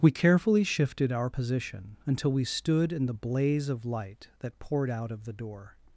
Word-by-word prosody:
We 160 - +10
carefully 180 - +5
shifted 140 -8 0
our 120 0 -1
position 120 -6 -5
until 140 0 0
we 135 -1 +1
stood 165 +6 +1
in 135 -6 -1
the 125 - -4
blaze 135 +6 -1
of 130 -5 -4
light 110 -3 -7
that 125 -2 -10
poured 140 -4 -2
out 115 -1 -6
of 110 -1 -10
the 115 0 -10
door. 105 -2 -13
130 Hz, 190 wpm, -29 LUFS, 115-145 Hz, -, We